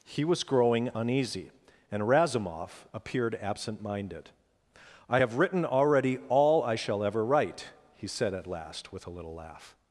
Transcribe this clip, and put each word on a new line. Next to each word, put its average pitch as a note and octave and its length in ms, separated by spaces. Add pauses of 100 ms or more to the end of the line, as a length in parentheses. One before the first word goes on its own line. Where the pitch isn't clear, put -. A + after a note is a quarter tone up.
He - 180
was E3 200
growing A#2+ 500
uneasy, A2+ 580 (400)
and G#2 160
Razumov A2+ 840
appeared A2+ 480
absent G#2 400
minded. G2+ 500 (800)
"I B2 100
have A#2+ 200
written F3+ 260
already C3 540 (100)
all D3 340
I A#2 120
shall G#2 280
ever G#2+ 220
write," B2 440 (260)
he - 120
said G2 280
at F2+ 120
last, E2 460
with F#2 140
a F2+ 40
little E2 220
laugh. D#2+ 440 (140)